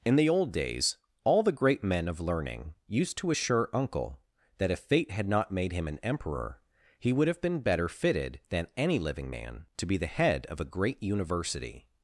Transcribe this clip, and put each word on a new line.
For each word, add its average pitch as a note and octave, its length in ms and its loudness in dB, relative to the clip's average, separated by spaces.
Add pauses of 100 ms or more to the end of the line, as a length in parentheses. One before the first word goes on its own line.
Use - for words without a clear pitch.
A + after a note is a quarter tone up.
In A#2+ 120 6
the D3+ 140 6
old E3+ 220 2
days C2 460 -2 (260)
all F#3+ 200 6
the G#3+ 80 4
great C3+ 320 2
men F2+ 240 2
of E2 120 -4
learning D#2 540 -4 (140)
used C#3+ 300 -2
to F3 140 -2
assure A#2+ 440 2
Uncle C2+ 460 -4 (380)
that F#2 140 0
if F2 80 -2
fate - 320 0
had G2 180 -4
not G#2 220 0
made F#2 220 0
him E2+ 160 -2
an D2+ 160 -6
emperor D2 580 -4 (380)
he A#2+ 120 2
would D3 160 4
have E3+ 140 -2
been F3 180 0
better F2 280 2
fitted D2+ 520 -2 (100)
than E2+ 260 -2
any D3+ 220 0
living C#2+ 340 -4
man A#1 360 -10 (120)
to - 80 -4
be F#2 120 2
the E2 100 -2
head C3 400 0
of D#2+ 120 -8
a D#2+ 60 -2
great F#2 380 -2
university. F2 840 -4 (160)